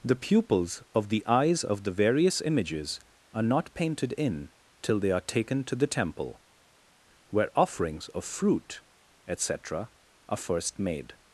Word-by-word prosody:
The 130 - +4
pupils 130 - +2
of 105 -2 +2
the 110 -1 +1
eyes 145 +8 +5
of 100 -1 -2
the 100 - -2
various 125 - +4
images 80 - -1 0.4
are 110 - 0
not 135 +10 +2
painted 155 -6 -1
in 110 - -2 0.3
till 110 - +2
they 100 -1 +2
are 90 -1 +2
taken 130 +4 -1
to 135 - -3
the 140 +3 +4
temple, 120 - -3 0.9
where - - +2
offerings 80 -2 +1
of - - -7
fruit, - - 0 0.4
et - - -5
cetera, - - -2 0.4
are - - -1
first 85 - -2
made. 80 -10 -4
110 Hz, 155 wpm, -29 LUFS, 90-145 Hz, 0.9 s, eyes